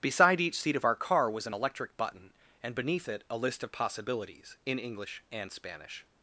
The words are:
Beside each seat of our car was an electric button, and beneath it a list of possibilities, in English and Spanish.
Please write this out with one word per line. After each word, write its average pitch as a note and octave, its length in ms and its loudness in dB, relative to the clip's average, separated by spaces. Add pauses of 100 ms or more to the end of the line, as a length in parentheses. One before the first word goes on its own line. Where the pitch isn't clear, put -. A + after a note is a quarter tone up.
Beside F3 400 6
each E3+ 180 -2
seat D3 160 2
of C3 80 0
our A#2 120 4
car D3 340 4
was G#2+ 160 -4
an A2 80 -4
electric A2 460 -4
button, F#2+ 360 -4 (300)
and A#2+ 100 -6
beneath C3+ 360 -2
it G#2+ 200 -6
a A#2 80 -2
list B2 280 -2
of A2 80 -12
possibilities, G#2+ 920 -4
in C3 140 -2
English A2 500 -8
and G2+ 220 -8
Spanish. - 560 -14 (160)